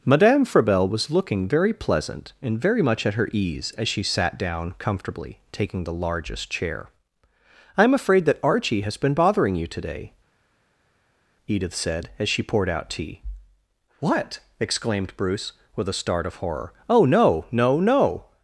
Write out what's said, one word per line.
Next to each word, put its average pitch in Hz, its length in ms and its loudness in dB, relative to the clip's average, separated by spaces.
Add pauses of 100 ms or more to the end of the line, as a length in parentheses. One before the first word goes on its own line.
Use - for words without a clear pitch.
Madame 208 440 6
Frabelle 95 420 4
was 110 220 -4
looking 110 360 0
very 175 260 0
pleasant - 680 -4
and 113 180 -4
very 202 240 0
much 113 240 0
at 104 100 0
her 110 180 0
ease 85 400 -4
as 113 120 -6
she - 160 -4
sat - 360 -2
down 85 400 -4
comfortably, - 640 -6 (120)
taking 95 320 -6
the 85 80 -6
largest 85 580 -6
chair. 78 400 -6 (880)
'I'm 240 180 6
afraid 190 300 2
that 143 180 2
Archie 147 400 0
has 104 140 -6
been 143 180 0
bothering 165 420 2
you 82 100 -2
today,' - 480 -10 (1300)
Edith 92 260 -2
said, 82 360 -4 (100)
as 107 80 -2
she - 160 -2
poured 98 260 0
out 82 200 -4
tea. - 320 -10 (800)
'What!' 233 380 -2 (200)
exclaimed 101 560 -2
Bruce, 98 380 -4 (240)
with 101 100 -2
a 95 60 -4
start 87 340 -2
of 87 100 -8
horror. 78 360 -6 (160)
'Oh 226 160 6
no, 135 440 4
no, 123 300 2
no! 190 460 2 (180)